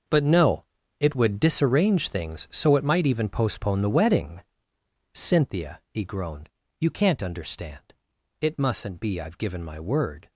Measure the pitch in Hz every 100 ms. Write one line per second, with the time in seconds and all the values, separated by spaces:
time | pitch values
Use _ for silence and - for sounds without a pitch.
0 | _ 151 143 170 147 80 _ _ _ _
1 | 147 127 113 101 160 - 135 135 202 190
2 | - 92 80 80 - - 156 143 143 170
3 | 151 117 107 - 110 - 104 98 101 131
4 | 226 202 76 87 _ _ _ _ _ _
5 | _ - - 175 143 92 73 82 _ 113
6 | 98 98 87 73 78 _ _ _ 160 -
7 | 202 156 90 85 - - 82 73 _ _
8 | _ _ _ _ 156 156 135 113 104 90
9 | 110 87 80 85 107 87 82 78 82 147
10 | 101 76 -